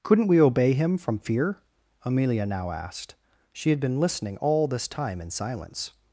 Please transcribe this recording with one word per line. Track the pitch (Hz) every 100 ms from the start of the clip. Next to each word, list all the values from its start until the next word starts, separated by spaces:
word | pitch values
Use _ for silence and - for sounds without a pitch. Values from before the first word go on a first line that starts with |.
"Couldn't | - 214 208
we | 170
obey | 147 127 127
Him | 135 165 185
from | - 107
fear?" | - 113 170 202 _ _ _ _
Amelia | 123 131 131 113 101
now | 95 90
asked. | 80 87 - - - _ _ _
She | - 156
had | 147
been | 135 131
listening | 175 - 104
all | 98 143 156 147
this | 123 -
time | - 135 90
in | 85
silence. | - 104 117 78 - - _ _